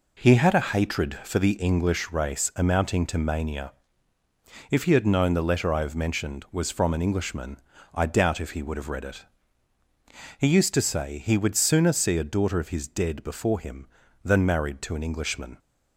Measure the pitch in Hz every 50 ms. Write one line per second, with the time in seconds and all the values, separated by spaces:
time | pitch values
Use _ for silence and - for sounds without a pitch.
0 | _ _ _ - - 123 123 120 139 185 - 131 - - - 101 101 - - -
1 | 80 71 69 - - - - 101 92 101 101 - 90 90 92 87 85 87 82 -
2 | - - 85 80 76 71 69 - - - _ - 90 90 90 95 95 - - 90
3 | 85 - - 85 78 78 78 80 80 78 73 69 69 67 _ _ _ _ _ _
4 | _ _ _ _ _ _ _ _ _ - - - - _ - 139 - 175 160 131
5 | 107 107 98 92 90 90 87 85 82 82 87 85 - 90 78 78 78 73 76 82
6 | 82 85 82 - - 73 69 71 - _ - 90 82 - - - 92 82 80 80
7 | 85 98 95 95 - - - 71 64 65 71 - _ _ _ - - _ - -
8 | 85 80 - 107 92 85 82 - 82 - - 87 73 71 78 73 76 78 71 67
9 | 65 69 69 - - _ _ _ _ _ _ _ _ _ _ _ _ _ _ _
10 | _ _ - - - - - _ 135 139 160 190 185 - - 139 - - - 85
11 | 69 69 73 73 - 113 113 101 101 107 101 - - - 160 160 165 175 147 -
12 | - - 87 82 76 73 - 101 101 95 101 87 76 - 92 78 69 - _ -
13 | 90 82 76 69 - - - - - 113 110 90 76 71 65 67 65 - _ _
14 | _ _ _ _ _ 87 101 95 92 92 87 80 73 73 69 65 - - 85 76
15 | 78 82 80 80 76 - - - 65 62 62 _ _ _ _ _ _ _ _